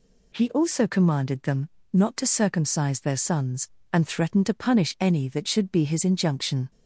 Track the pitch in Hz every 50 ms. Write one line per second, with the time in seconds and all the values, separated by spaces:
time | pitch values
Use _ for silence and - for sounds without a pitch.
0 | _ _ _ _ _ _ - - 233 247 - 294 330 330 - - 233 175 - 196
1 | 180 170 151 139 135 139 139 131 - 151 139 135 139 - - - _ _ - 185
2 | 196 226 - - 262 226 - - 220 190 - 180 151 - - 160 147 139 139 -
3 | _ 147 135 131 - - 143 143 131 127 127 131 - - - - - _ - 170
4 | 156 - - - 165 160 - 196 190 - 202 _ - 233 254 226 175 - - _
5 | 185 190 175 151 131 131 - 147 - - - 220 202 190 - 175 151 143 160 160
6 | - 185 190 - - 165 139 135 - - 147 131 127 131 _ _ _